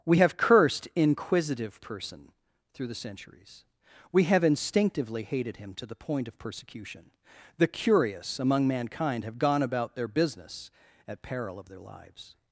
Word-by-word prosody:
We 170 +1 +5
have 180 -2 +5
cursed 230 -1 +6
inquisitive 150 - 0
person - - -12 0.4
through 130 - -8
the 120 - -10
centuries. 100 -2 -14 0.5
We 185 +2 +5
have 185 -1 +3
instinctively 150 - +1
hated 120 -1 -5
him 100 -2 -15
to 125 - -10
the 115 -1 -13
point 140 -4 -5
of 115 - -16
persecution. - - -13 0.5
The 170 +1 +5
curious 140 - 0
among 135 +1 +2
mankind 130 0 -3
have 110 +2 -11
gone 145 +1 +2
about 125 -3 -3
their 120 -2 -4
business 105 - -3 0.4
at - - -13
peril 120 -8 -8
of 95 - -17
their 95 -1 -18
lives. - - -19
130 Hz, 155 wpm, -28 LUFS, 115-160 Hz, 0.5 s, cursed